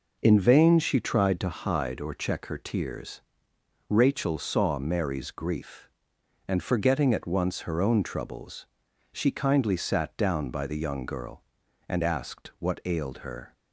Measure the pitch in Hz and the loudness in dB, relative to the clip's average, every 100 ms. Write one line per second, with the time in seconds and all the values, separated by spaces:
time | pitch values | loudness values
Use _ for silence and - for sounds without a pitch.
0 | _ _ 117 104 98 139 165 170 - 127 | _ _ 6 8 8 8 8 6 4 -2
1 | - 117 98 90 92 - 104 82 65 64 | 0 2 2 2 -2 -4 -2 0 -2 -4
2 | 76 73 - 85 - 78 - 101 71 57 | -6 -6 -4 -4 -4 -8 -4 -4 -4 -6
3 | - - _ _ _ _ _ _ _ 104 | -12 -16 _ _ _ _ _ _ _ 4
4 | 131 139 90 80 - 117 92 69 71 87 | 4 2 -4 -4 -2 0 0 0 -2 -2
5 | 73 67 67 - 82 80 - - - _ | -2 -4 -8 -8 -4 -4 -8 -20 -20 _
6 | _ _ _ _ - 92 - 117 120 135 | _ _ _ _ -4 -4 0 0 2 2
7 | 139 104 - 92 90 - - 80 101 113 | 2 0 0 0 0 -4 -4 0 2 2
8 | 87 - 60 60 - - - _ _ _ | 0 -6 -8 -10 -12 -18 -20 _ _ _
9 | _ - 143 - 139 143 113 90 - 92 | _ -4 -4 0 2 2 2 -2 0 -2
10 | 78 - 101 82 69 71 69 76 76 69 | -2 -2 0 0 -2 -4 -4 -4 -4 -4
11 | 64 67 57 53 _ _ _ _ - 90 | -6 -8 -10 -14 _ _ _ _ -6 -2
12 | 82 78 62 - - _ 85 85 92 82 | 0 -2 -8 -16 -20 _ -4 -4 -4 -4
13 | 69 65 65 60 62 _ _ | -4 -8 -10 -12 -14 _ _